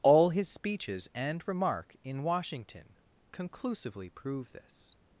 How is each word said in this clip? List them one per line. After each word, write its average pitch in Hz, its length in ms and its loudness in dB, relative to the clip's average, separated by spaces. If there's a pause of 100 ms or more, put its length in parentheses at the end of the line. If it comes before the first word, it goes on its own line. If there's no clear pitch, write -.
All 156 280 10
his 185 180 0
speeches 101 640 -4
and 147 340 -4
remark 180 460 -2 (100)
in 135 200 -6
Washington 165 720 -6 (360)
conclusively 175 760 -6
prove 135 420 -8
this. - 440 -14 (240)